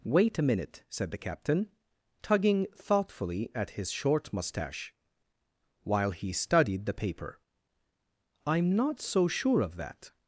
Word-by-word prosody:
"Wait 180 - +4
a - - +4
minute," 120 - 0
said - - -4
the - - -6
captain, 185 +9 -2 0.5
tugging 205 -2 +4
thoughtfully 115 - -1
at 105 -4 -3
his 100 -4 -5
short 150 0 0
mustache, 90 -4 -5 0.9
while 100 -1 +1
he 95 +2 -7
studied 100 - +3
the 100 - -1
paper, 100 -5 -6 1.1
"I'm 170 +4 +3
not 275 +8 +1
so 185 -2 +3
sure 255 +8 +3
of 90 -3 -3
that!" 80 -4 -11
145 Hz, 135 wpm, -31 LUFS, -, 1.1 s, Wait